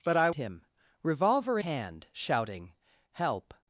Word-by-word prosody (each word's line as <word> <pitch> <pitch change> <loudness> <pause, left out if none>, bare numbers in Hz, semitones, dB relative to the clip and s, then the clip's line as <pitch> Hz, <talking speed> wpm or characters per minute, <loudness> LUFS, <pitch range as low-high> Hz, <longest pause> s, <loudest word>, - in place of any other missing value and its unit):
But 170 -1 +4
I 165 +1 +7
him, 105 - -8 0.4
revolver 220 - +3
hand, 120 - -4
shouting 95 -7 -2 0.4
'Help! - - -3
150 Hz, 115 wpm, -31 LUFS, -, 0.4 s, I